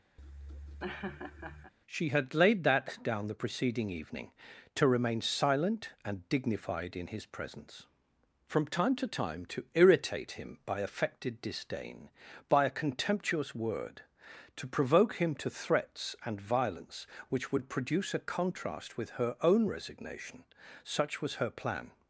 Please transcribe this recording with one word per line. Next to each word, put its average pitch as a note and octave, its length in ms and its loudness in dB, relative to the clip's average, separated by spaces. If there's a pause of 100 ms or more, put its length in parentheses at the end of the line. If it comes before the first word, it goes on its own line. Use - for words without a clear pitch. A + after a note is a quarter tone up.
(1900)
She E3 220 -4
had C3+ 260 0
laid F3+ 280 6
that C3+ 400 4
down G#2+ 240 0
the G#2+ 80 -2
preceding A#2 560 0
evening. D2+ 420 -8 (420)
To D3 120 6
remain A#2+ 340 2
silent D3 720 0 (120)
and G2+ 260 -6
dignified G2 680 -2
in F2 100 -4
his G#2+ 200 -8
presence; - 580 -12 (640)
from D#3 180 2
time G3+ 300 2
to C4 120 -2
time F2 400 -4
to - 280 -8
irritate E3 560 6
him - 340 -12
by G2+ 160 -2
affected - 600 -4
disdain, C2 680 -8 (400)
by C#3+ 160 8
a C3 120 0
contemptuous D#3 760 -2
word; E2+ 520 -4 (500)
to - 100 -8
provoke D3 500 4
him E3 200 0
to - 160 -4
threats - 640 -2 (100)
and G#2 160 -4
violence G#2 640 -2 (240)
which C3 220 -2
would C3 180 -2
produce D3 460 -2
a D3+ 40 -2
contrast - 760 -4
with - 220 -6
her A#2+ 220 0
own G3+ 260 6
resignation, - 800 -8 (380)
such - 400 -2
was - 180 -4
her A#2 80 0
plan. A#2+ 440 -6 (160)